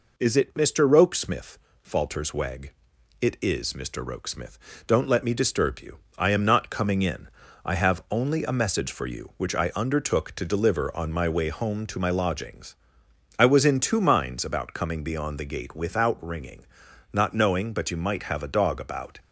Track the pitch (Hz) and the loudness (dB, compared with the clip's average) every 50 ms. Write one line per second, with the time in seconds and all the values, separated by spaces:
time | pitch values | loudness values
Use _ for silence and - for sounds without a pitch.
0 | _ _ _ _ 123 117 110 139 131 - _ 156 156 143 - - 151 131 143 156 | _ _ _ _ 0 4 4 4 2 2 _ 0 0 0 4 4 4 8 10 8
1 | 180 175 - - - - 87 60 - - - - _ _ _ _ _ - - 82 | 8 8 4 -6 -4 -4 -6 -8 -8 -14 -20 -20 _ _ _ _ _ -2 -2 -2
2 | 76 73 - 69 76 - - 73 71 64 65 67 69 69 _ _ _ _ _ _ | -2 0 -4 -6 -6 -4 -4 -4 -4 -4 -6 -10 -14 -16 _ _ _ _ _ _
3 | _ _ _ _ 123 117 - _ - 104 78 62 60 - - 67 65 - - - | _ _ _ _ -2 -2 -2 _ -2 -2 -2 -2 -4 -8 -8 -8 -10 -8 -8 -8
4 | 64 60 60 57 - - - - 60 - - - - - - - - - 113 120 | -8 -8 -10 -8 -10 -10 -10 -10 -12 -14 -16 -20 -20 -20 -20 -20 0 2 2 2
5 | 135 135 123 117 - 120 120 117 135 - - - 82 69 60 - - - - - | 4 2 2 2 2 -2 0 0 0 0 2 0 0 0 -2 -6 -14 -18 -18 -20
6 | _ _ _ - 90 98 104 101 104 107 117 113 - - - - 110 101 98 95 | _ _ _ -2 0 2 2 2 4 4 4 4 2 -2 -4 -2 0 0 2 2
7 | 98 90 67 - - - _ - - - - - _ - 87 85 98 95 90 87 | 0 0 -2 -4 -12 -18 _ -20 -20 -20 -20 -10 _ -4 -2 2 2 2 2 0
8 | - _ 104 113 127 143 156 160 - - 127 123 117 101 - - 65 67 - - | -4 _ -4 -2 0 0 -2 -2 -2 -2 0 0 0 0 -2 -4 -4 -6 -6 -8
9 | 62 62 60 57 55 - - - 92 87 - - 85 85 - 98 113 131 139 147 | -6 -6 -6 -8 -10 -14 -6 -6 -4 -2 0 -2 -2 -2 -2 -2 -2 0 0 0
10 | 139 - - 82 - - - - 92 82 101 98 110 110 90 78 69 71 - - | 0 2 0 0 0 -2 -8 -8 -4 -2 0 2 4 2 2 2 -2 -4 -4 -4
11 | 82 80 80 85 87 82 80 85 80 76 76 - 117 110 104 104 110 107 - 92 | -4 -2 -2 0 0 0 0 0 -2 -2 -4 -4 -4 -4 -4 -4 -6 -6 -4 -2
12 | 92 90 90 92 90 87 80 - - 57 - 58 62 - - _ _ _ _ _ | -2 0 0 0 0 -2 -2 -4 -8 -12 -14 -18 -20 -20 -20 _ _ _ _ _
13 | _ _ _ _ _ _ _ - 117 127 139 139 123 147 135 131 - - - 226 | _ _ _ _ _ _ _ 4 6 8 8 6 6 6 4 2 0 0 0 2
14 | 196 160 127 87 65 64 64 65 - 80 - 71 62 - _ - - 82 80 78 | 4 4 4 2 2 -4 -8 -8 -6 -4 -4 -4 -6 -6 _ -4 -4 -2 -2 -4
15 | 76 82 80 78 76 76 73 71 73 71 80 69 62 64 - 76 85 87 - 113 | -4 -4 -4 -4 -4 -6 -6 -6 -8 -6 -6 -8 -8 -10 -8 -6 -6 -4 0 0
16 | 117 120 - - - 85 85 78 65 65 - - - _ _ - - - - - | 0 0 0 -2 -6 -8 -8 -8 -8 -12 -16 -20 -20 _ _ -20 -20 -20 -20 -20
17 | - _ - 101 104 - - 110 110 101 90 92 104 117 107 - - - 87 82 | -20 _ 0 0 0 0 2 2 4 4 4 2 0 -2 -4 -4 -4 -2 -4 -2
18 | 85 98 104 - - - 78 76 73 71 - 107 98 82 71 - 64 69 69 65 | -2 -2 -2 -4 -4 -6 -6 -6 -6 -2 2 2 2 2 0 -2 -8 -8 -8 -10
19 | 64 - _ - _ _ | -10 -12 _ -20 _ _